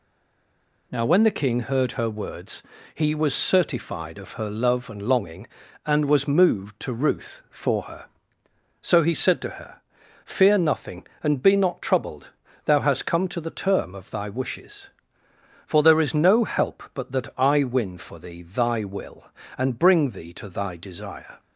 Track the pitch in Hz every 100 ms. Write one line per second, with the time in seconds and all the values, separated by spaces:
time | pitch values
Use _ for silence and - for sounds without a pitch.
0 | _ _ _ _ _ _ _ _ _ 120
1 | 117 190 220 214 135 120 123 135 127 -
2 | 117 107 92 82 92 - _ - - -
3 | 156 151 156 - - 185 170 120 - 87
4 | 80 87 98 - 107 107 123 127 - 104
5 | 104 127 90 85 113 - - - - 151
6 | 143 143 - 147 180 104 98 _ - 117
7 | 147 90 - - _ - - 107 - -
8 | - _ _ _ _ _ _ _ - 175
9 | 156 160 - 156 110 - 80 - _ _
10 | _ _ - - 190 208 165 120 - 87
11 | - _ 151 139 196 202 190 180 - 180
12 | 107 76 - _ _ _ - 147 127 131
13 | - 170 185 170 156 - 190 180 90 95
14 | - 107 104 110 127 - - - - _
15 | _ _ _ _ _ _ _ 151 151 160
16 | 151 151 170 226 233 - 139 - - -
17 | 120 127 - - 135 147 131 123 98 90
18 | - 87 87 87 87 107 120 117 101 98
19 | 73 - - - - - 131 117 175 175
20 | 139 98 85 87 101 95 98 87 95 87
21 | 104 76 - - _